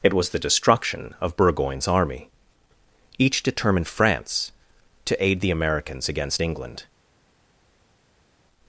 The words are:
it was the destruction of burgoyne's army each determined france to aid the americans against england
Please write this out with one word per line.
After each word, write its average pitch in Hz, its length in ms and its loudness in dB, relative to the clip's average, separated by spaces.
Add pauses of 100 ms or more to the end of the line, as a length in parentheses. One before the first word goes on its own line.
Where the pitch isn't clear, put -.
it 95 120 4
was 90 160 2
the 82 80 -4
destruction - 800 0
of 90 160 -4
burgoyne's 69 500 2
army 87 440 0 (880)
each 131 240 2
determined 98 440 0
france - 640 0 (540)
to - 180 -2
aid 95 180 2
the 95 100 2
americans 78 580 -2
against 71 320 -4
england 71 460 -4 (1800)